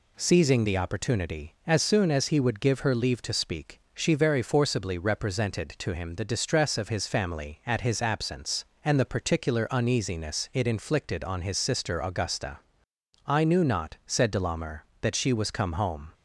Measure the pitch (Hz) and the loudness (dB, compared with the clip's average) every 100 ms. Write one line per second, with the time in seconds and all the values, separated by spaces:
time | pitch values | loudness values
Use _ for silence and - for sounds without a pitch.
0 | _ - - 180 143 127 104 92 90 - | _ -8 4 6 6 4 4 0 0 -2
1 | - 113 82 80 73 _ - 160 - 208 | 0 0 0 -6 -10 _ 2 2 4 4
2 | 180 143 127 151 123 107 139 131 143 120 | 4 2 2 2 2 2 0 2 2 2
3 | 127 123 - 107 - 82 - - _ - | 2 0 -2 -4 -4 -6 -8 -20 _ -2
4 | - 147 156 143 110 147 147 123 92 90 | 2 4 4 2 2 2 2 0 -4 -2
5 | 98 104 110 92 101 90 78 - - 85 | 0 0 -2 0 -2 -2 -8 -6 -6 -4
6 | 85 85 110 117 - 160 143 - 104 107 | -6 -6 -4 -4 0 2 2 -2 -4 -4
7 | - 120 92 80 73 78 - 113 123 104 | -2 -2 -2 -4 -10 -10 -4 -2 0 0
8 | 113 104 - 67 - - - _ 151 143 | -2 -2 -6 -8 -6 -6 -8 _ 2 2
9 | 123 117 - 170 - 117 110 127 120 123 | 2 -2 0 0 2 -2 0 0 2 0
10 | 95 82 78 - - 131 120 110 - 151 | 0 -6 -6 -6 -4 -2 -2 -2 -2 -2
11 | - 85 - 92 92 92 - 123 - 85 | -2 -6 -4 -4 -4 -2 -2 -2 -2 -2
12 | 85 92 - - 69 67 _ _ _ _ | -2 -2 -4 -4 -8 -12 _ _ _ _
13 | _ _ - 147 160 180 156 92 80 - | _ _ -2 2 4 4 4 2 -2 -14
14 | - - 120 101 90 82 80 78 _ _ | -4 0 2 2 -2 -4 -6 -10 _ _
15 | 113 - 135 117 104 - 98 80 101 76 | -2 0 0 0 0 -2 -2 0 -2 -4
16 | 76 _ | -12 _